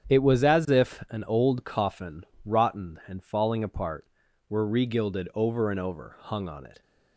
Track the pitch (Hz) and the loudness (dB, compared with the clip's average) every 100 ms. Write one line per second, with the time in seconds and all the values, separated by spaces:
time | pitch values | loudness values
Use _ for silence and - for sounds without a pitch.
0 | - 135 135 127 143 160 151 131 127 - | 4 4 6 4 4 4 4 4 4 -2
1 | - 110 - 113 127 123 - - 98 - | -10 -10 -2 2 2 0 -4 -2 -2 -4
2 | 90 78 - - 101 110 117 101 90 80 | -12 -12 -18 -16 0 2 2 0 -12 -12
3 | - 95 _ 107 110 113 107 - 87 76 | -12 -14 _ -2 0 0 -4 -4 -6 -6
4 | _ _ _ _ _ 107 107 117 123 113 | _ _ _ _ _ -2 0 0 0 0
5 | 107 95 90 107 113 117 107 98 92 80 | -2 -4 -6 -2 -2 0 -2 0 -4 -6
6 | 57 - - 107 90 73 60 - _ _ | -14 -18 -8 -6 -6 -10 -16 -20 _ _
7 | _ | _